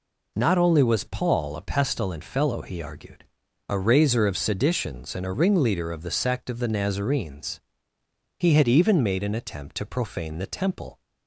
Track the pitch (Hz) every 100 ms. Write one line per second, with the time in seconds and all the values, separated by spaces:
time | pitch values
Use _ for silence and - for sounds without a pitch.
0 | _ _ _ 104 127 180 175 160 123 113
1 | - - 175 101 73 73 - 139 139 -
2 | 98 80 - 135 147 98 - 87 76 76
3 | - - - _ _ _ - 98 95 135
4 | 151 117 104 95 - 98 143 180 90 62
5 | - 92 92 95 185 196 123 87 82 80
6 | 85 - 127 127 - 120 117 107 101 98
7 | 104 143 82 71 - - _ _ _ _
8 | _ _ _ _ 175 156 120 135 180 185
9 | 110 95 101 107 - 80 73 - 101 -
10 | 117 - 80 80 95 - 190 - 64 -
11 | _ _